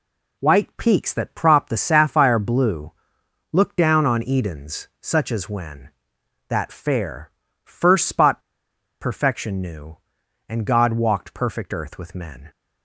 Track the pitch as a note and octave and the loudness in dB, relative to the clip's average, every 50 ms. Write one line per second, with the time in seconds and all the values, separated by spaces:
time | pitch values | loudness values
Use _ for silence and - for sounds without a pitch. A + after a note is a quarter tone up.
0 | _ _ _ _ _ _ _ _ - C#3+ E3+ G3+ G3 _ _ - - A#3 A3 C#3+ | _ _ _ _ _ _ _ _ 2 4 4 4 2 _ _ -2 2 2 2 2
1 | - - - A#2+ G2+ - _ - - D#3+ D3+ C#3+ - _ A2+ G#2+ - - D#3+ D3+ | 0 -4 -4 -4 -6 -6 _ 0 4 4 4 4 2 _ -6 -4 -2 2 4 4
2 | D#3 C#3+ - D#3 C#3+ B2+ A#2+ A2 G2+ A2 A#2+ C3 C3 A2+ F2 D2+ D2+ D#2 _ _ | 4 4 2 2 4 4 4 2 0 0 0 0 2 0 0 -4 -8 -12 _ _
3 | _ _ _ _ _ _ _ _ _ _ - E3+ G3+ - _ - E3+ D#3 D#3 D#3 | _ _ _ _ _ _ _ _ _ _ 0 0 0 0 _ 0 2 2 2 2
4 | D3+ C3 A#2 A2+ A#2 - C3+ C3+ A2 G2 D#2+ C#2+ C#2 C#2+ - - - _ _ _ | 2 2 0 0 0 0 -2 0 0 -2 -6 -8 -12 -12 -12 -12 -14 _ _ _
5 | - - - - A#2+ - A#2+ G#2 F#2 - G#2 F#2+ E2+ D#2 D2 C#2+ C2+ C2+ _ _ | -8 -2 -2 -2 0 0 -4 -6 -4 -6 -8 -8 -8 -10 -12 -14 -18 -20 _ _
6 | _ _ _ _ _ _ _ _ _ _ A#2 A2 F#2+ - - - _ D3+ C#3 A#2+ | _ _ _ _ _ _ _ _ _ _ -2 -2 -2 -4 -12 -6 _ -2 -2 -2
7 | G2 D#2+ B1+ C2 D#2 _ _ _ _ _ _ _ _ _ - _ - F3 F#3 F3 | -2 -4 -8 -12 -16 _ _ _ _ _ _ _ _ _ -8 _ 4 4 4 4
8 | - - - - D#3 C#3+ C3 _ _ _ _ _ _ _ _ _ _ _ _ _ | 2 -4 2 2 4 4 2 _ _ _ _ _ _ _ _ _ _ _ _ _
9 | - B2+ A2+ - - C#3 B2 - - A2 G2 F#2+ F#2 F2 E2 D2+ D2 D#2 D#2 _ | -8 -8 -4 0 0 0 0 -2 -6 -6 -4 -4 -4 -6 -8 -10 -12 -14 -16 _
10 | _ _ _ _ _ _ _ _ _ - A2+ A#2 G#2+ A2 B2 A#2 A#2+ A#2+ A2+ A#2 | _ _ _ _ _ _ _ _ _ -8 -6 -4 -2 0 2 2 2 2 2 0
11 | A#2 A2+ G#2 F#2+ - - _ - B2 A#2 - A#2 G#2 _ G#2 E2+ D#2 D2+ - - | 0 0 0 -2 -4 -12 _ -6 -6 -4 -4 -6 -8 _ -6 -6 -6 -8 -10 -12
12 | F2 - - F2+ E2+ D#2+ C2 B1 C#2 D2 _ _ _ _ _ _ | -12 -10 -8 -10 -10 -10 -12 -16 -18 -20 _ _ _ _ _ _